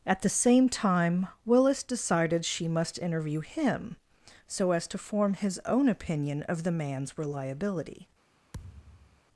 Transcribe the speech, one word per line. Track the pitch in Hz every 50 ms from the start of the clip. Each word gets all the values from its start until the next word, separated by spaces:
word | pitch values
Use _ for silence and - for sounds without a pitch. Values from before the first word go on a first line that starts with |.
| _
At | - 190 - -
the | 196
same | - - - 247 247 254 262
time | 247 - - - 196 180 175 170 170 175 180 190 - - _ _
Willis | 220 240 254 262 269 277 - -
decided | - 247 233 - - 185 165 165 160 170 170 165
she | - - - 175
must | 165 165 165 165 - -
interview | - - 175 165 160 156 151 147 156
him, | 156 - - 320 311 233 170 - - - 175 _ _ _ _ _ _ - - - _
so | _ - - 196 180
as | 175 170 -
to | - -
form | 190 - - 220 208 208 202 196
his | - 208 196 175 - -
own | - 214 254 285 254
opinion | 190 - - - 165 147 143 143 143 147 -
of | - 175 165 165
the | 180
man's | 170 165 151 139 139 131 139 139 - -
reliability. | 156 143 147 139 135 135 135 143 196 208 196 165 - - - - - _ _ _ _ _ _ _ _ _ - - - - - - - - - - - _ _ _ _ _ _